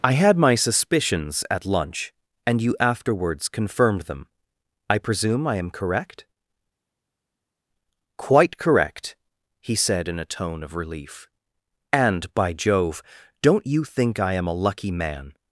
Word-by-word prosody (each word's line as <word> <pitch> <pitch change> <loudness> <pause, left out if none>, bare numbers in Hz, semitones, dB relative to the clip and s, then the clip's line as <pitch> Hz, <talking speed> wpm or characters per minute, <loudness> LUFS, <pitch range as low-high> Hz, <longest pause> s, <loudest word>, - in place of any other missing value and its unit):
"I 130 0 +5
had 200 +9 +6
my 145 -8 +6
suspicions 110 - +1
at - - -2
lunch, 95 -6 -3 0.4
and 120 0 +3
you 120 +1 0
afterwards 105 - -1
confirmed 110 -1 0
them. 70 -3 -11 0.6
I 105 - +4
presume 110 - -1
I 145 - -1
am 90 -2 -5
correct?" 90 0 -5 1.9
"Quite - - +5
correct," - - +1 0.5
he 115 - -4
said 90 -4 +1
in 85 -1 -6
a 80 - -7
tone 80 -3 -7
of 75 +2 -13
relief. 80 -4 -10 0.6
"And, 110 -11 +2
by 90 -2 0
Jove, 90 -2 0 0.4
don't 155 +9 +4
you 150 +3 0
think 120 -7 -2
I 95 -2 0
am 90 -2 -2
a 85 +1 -4
lucky 100 0 -2
man? 75 -5 -6
95 Hz, 140 wpm, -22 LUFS, 85-120 Hz, 1.9 s, had